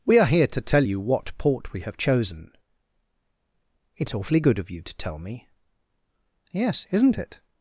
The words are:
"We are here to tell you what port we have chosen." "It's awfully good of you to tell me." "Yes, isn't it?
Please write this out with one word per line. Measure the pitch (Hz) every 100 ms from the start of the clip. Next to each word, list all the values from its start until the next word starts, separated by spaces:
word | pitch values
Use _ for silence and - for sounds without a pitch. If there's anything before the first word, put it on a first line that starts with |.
"We | - 233
are |
here | 151 170 139
to | -
tell | - 147
you | 127 98
what | 104 127 - -
port | 147 131 -
we | 95
have | 95 -
chosen." | - 127 101 80 80 _ _ _ _ _ _ _ _ _ _ _ _ _ _ _
"It's | 151
awfully | 107 - 160
good | 147 98
of | 87
you | 85
to | -
tell | - 90 76
me." | 87 123 _ _ _ _ _ _ _ _ _ _ _
"Yes, | 180 240 - -
isn't | 202 262 -
it? | - - _ _